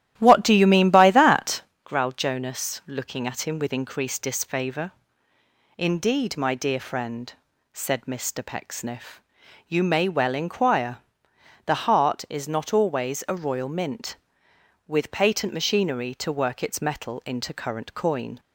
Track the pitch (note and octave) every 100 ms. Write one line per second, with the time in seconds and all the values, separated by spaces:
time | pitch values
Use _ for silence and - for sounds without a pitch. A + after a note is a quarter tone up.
0 | _ _ A3+ A3+ G#3+ G#3 G3 F#3+ F#3 F#3+
1 | F#3+ A3 D4+ D#3+ - - _ _ - C#3+
2 | C3 B2+ C#3+ C3 B2+ C3 - - - C3
3 | C3 C3+ B2 B2+ - D#3 C#3+ C3 C3 -
4 | C3 - C3 - - C3+ C3 C3+ F3+ _
5 | _ _ _ _ _ _ _ - F3 E3+
6 | G#3+ C#4 A3+ D3+ C3 B2+ C#3+ C3 - C3
7 | A#2+ A#2 A#2+ - _ _ _ - - C3
8 | - B2+ - - - - - - A#2+ A#2+
9 | - - _ _ - - _ E3+ F3+ D#3+
10 | F#3 D3+ B2+ C3 E3+ - B3+ F3+ A#2+ B2
11 | _ _ _ _ _ _ - D3+ - F#3
12 | C#3+ - - D3+ C#3+ D#3 D3+ G#3+ G#3 C#3+
13 | B2+ C#3+ - F#3 D3 B2+ C3 E3 E3+ A2+
14 | - - _ _ _ _ _ _ - D3+
15 | - - G3+ G#3 G3+ D#3+ - G#3 F#3 B2
16 | B2 B2+ - C#3+ B2+ B2+ D3+ - D3+ D3+
17 | - A#2+ - B2 - - - A2+ - -
18 | E3+ C3+ A#2 A#2+ _